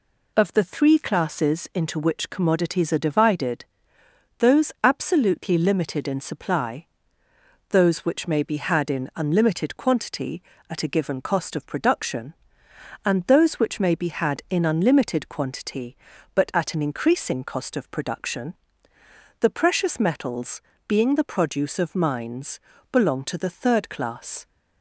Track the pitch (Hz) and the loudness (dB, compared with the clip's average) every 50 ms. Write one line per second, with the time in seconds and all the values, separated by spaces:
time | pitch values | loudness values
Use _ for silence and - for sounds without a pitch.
0 | _ _ _ _ _ _ _ 233 208 - _ 220 185 - - - 294 302 311 311 | _ _ _ _ _ _ _ 0 0 2 _ 0 0 0 0 2 4 6 4 4
1 | - - 214 180 160 156 - - 160 147 156 165 - - _ 185 165 156 - 165 | 2 0 0 0 0 -2 -2 0 0 0 0 -2 -4 -6 _ -4 -4 -2 -4 -2
2 | 147 165 - - - - - - 180 165 160 165 175 - - 185 165 156 165 147 | 0 0 -2 -2 -8 -10 -4 -2 0 0 2 0 -2 -2 0 -2 0 0 0 0
3 | - 156 139 208 220 226 196 170 135 123 120 _ - _ _ _ _ _ _ _ | 0 0 2 4 4 4 2 0 -2 -4 -4 _ -12 _ _ _ _ _ _ _
4 | _ _ _ _ _ _ _ _ 240 240 277 302 302 - - _ - 240 285 _ | _ _ _ _ _ _ _ _ 4 4 6 4 2 0 -2 _ 2 2 2 _
5 | - - 370 311 240 202 180 - - - 180 165 165 190 202 185 160 - - 156 | -2 0 2 2 4 2 0 0 0 0 2 2 4 2 2 0 -2 -2 -4 -4
6 | 131 147 139 135 - - 156 _ - - 185 156 123 113 117 143 - _ _ _ | -4 -2 -4 -4 -4 -6 -8 _ -4 -2 -2 -2 -2 -4 -8 -10 -14 _ _ _
7 | _ _ _ _ _ _ _ _ _ _ _ _ _ _ - 190 180 170 165 - | _ _ _ _ _ _ _ _ _ _ _ _ _ _ 4 4 6 4 4 2
8 | - 170 - - - 175 160 151 143 - 151 147 - - 175 156 143 - 139 131 | -2 -4 -6 -4 -4 0 0 0 0 -2 -4 -6 -2 0 0 0 2 0 -2 -4
9 | 127 - _ - 156 147 156 208 226 226 180 - 156 147 - - - 254 262 240 | -4 -6 _ -4 -2 2 2 4 4 2 2 0 -6 -6 -6 -2 0 0 0 0
10 | - - - - - 131 156 180 _ _ _ _ _ _ 165 - - 147 - 165 | -2 -8 -8 -8 -6 -6 -6 -10 _ _ _ _ _ _ -8 -6 -6 -2 0 -2
11 | 147 - 139 131 - - 196 185 - - - 147 _ - - 135 - 240 - _ | -2 0 -6 -6 -2 -2 -2 -2 -2 -2 -6 -6 _ -6 -8 0 0 0 0 _
12 | - - - 120 113 139 - _ _ _ _ _ _ _ - - - - - - | -4 -6 -6 -8 -8 -10 -16 _ _ _ _ _ _ _ -20 -20 -20 -20 -20 -4
13 | _ 208 190 190 175 - 262 302 330 320 - - 226 - - - 196 175 170 - | _ 0 0 0 4 6 6 6 6 4 2 0 -2 -2 0 -2 0 0 0 0
14 | 175 175 - - 175 151 143 - _ _ 185 175 170 160 156 160 180 240 277 285 | -2 -6 -4 -2 -2 -2 -2 -4 _ _ 0 0 2 2 2 2 4 4 4 4
15 | 240 - - 156 - _ - - 139 131 - - - - - 139 123 120 - _ | 4 2 -2 -4 -4 _ -6 -4 -4 -4 -6 -10 -14 -10 -10 -10 -10 -10 -14 _
16 | _ - - - - _ _ - - - - 180 156 - - 156 147 147 - - | _ -20 -20 -20 -20 _ _ 0 0 2 0 -2 -2 0 -4 -2 -2 -2 -4 0
17 | - 320 349 - - - - 127 127 - - 131 - - - 139 - _ - - | 2 2 2 2 0 -2 -4 -4 -6 -6 -8 -6 -6 -6 -8 -8 -10 _ -8 -6
18 | 139 - 117 _ - - - 131 120 151 - _ _ _ _ _ _ _ _ _ | -4 -4 -6 _ -8 -8 -8 -6 -8 -10 -12 _ _ _ _ _ _ _ _ _
19 | _ _ - - - _ _ _ - 226 _ - - 349 349 - - 359 - - | _ _ -20 -20 -20 _ _ _ 0 2 _ 2 0 2 2 2 -2 -2 0 0
20 | 220 185 143 - - 131 120 120 123 - - - _ _ _ _ _ - 202 208 | 0 0 0 -2 -6 -6 -6 -6 -6 -8 -10 -12 _ _ _ _ _ 0 2 2
21 | 226 254 285 294 294 - - - 170 147 - 143 147 143 - - 175 160 _ 185 | 4 2 2 0 0 -2 0 0 0 0 0 -4 -4 -2 -2 -4 -4 -2 _ 0
22 | 170 151 131 120 117 113 120 127 - - - - _ _ _ _ _ _ - 254 | 0 0 0 -2 -6 -8 -8 -8 -8 -8 -10 -10 _ _ _ _ _ _ 0 2
23 | 220 165 131 135 135 - - 170 - 185 - - - 247 240 220 - - - - | 2 2 0 -2 -6 -8 -6 -6 -6 -6 -8 -4 0 0 0 0 -2 -4 -8 -6
24 | 131 117 117 - - - - - - _ _ _ _ _ _ _ | -6 -6 -6 -8 -10 -8 -8 -8 -10 _ _ _ _ _ _ _